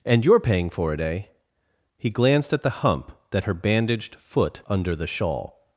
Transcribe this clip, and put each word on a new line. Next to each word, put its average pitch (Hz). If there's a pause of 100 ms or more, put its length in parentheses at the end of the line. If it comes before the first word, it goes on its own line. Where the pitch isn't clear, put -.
And 117
you're 214
paying 90
for 80
it, 76
eh?" 82 (720)
He 120
glanced 135
at 147
the -
hump 78 (180)
that 95
her 104
bandaged 110
foot -
under 90
the 78
shawl. - (120)